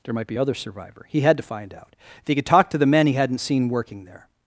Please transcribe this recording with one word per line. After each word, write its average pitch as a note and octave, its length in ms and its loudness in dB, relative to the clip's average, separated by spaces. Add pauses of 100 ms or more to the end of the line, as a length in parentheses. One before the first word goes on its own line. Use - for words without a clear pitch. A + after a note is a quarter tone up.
There A#2+ 100 -8
might A2+ 140 -6
be G#2+ 120 -6
other C3+ 160 -2
survivor. F#2 560 -14
He D3+ 100 -2
had D3 180 4
to - 60 -12
find G#2 320 -12
out. - 220 -20 (260)
If - 60 -10
he D3+ 60 0
could C3+ 120 -2
talk F3 240 6
to D#3+ 80 -4
the C#3+ 80 4
men D3+ 200 4
he C#3 80 2
hadn't C3 240 0
seen B2+ 300 -2
working A2 360 -6
there.... - 240 -20 (200)